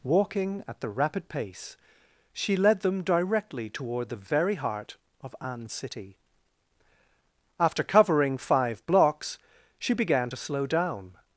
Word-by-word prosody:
Walking 195 Hz, +5 st, +1 dB
at -, -, -11 dB
the -, -, -5 dB
rapid 150 Hz, -, -2 dB
pace, -, -, -8 dB, 0.6 s
she 200 Hz, -, 0 dB
led 200 Hz, +1 st, +5 dB
them 190 Hz, -1 st, 0 dB
directly 180 Hz, -, 0 dB
toward 120 Hz, -1 st, -5 dB
the -, -, -6 dB
very 150 Hz, -, 0 dB
heart 105 Hz, -, -5 dB, 0.3 s
of -, -, -13 dB
an 120 Hz, -3 st, -8 dB
city. 95 Hz, -2 st, -9 dB, 1.4 s
After 165 Hz, -1 st, +2 dB
covering 150 Hz, -10 st, +5 dB
five 120 Hz, -4 st, 0 dB
blocks, 155 Hz, -4 st, +3 dB, 0.4 s
she 245 Hz, -, 0 dB
began 130 Hz, -, +1 dB
to 130 Hz, -, -8 dB
slow 140 Hz, +1 st, -3 dB
down. 135 Hz, -, -2 dB
150 Hz, 130 wpm, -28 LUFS, 120-195 Hz, 1.4 s, led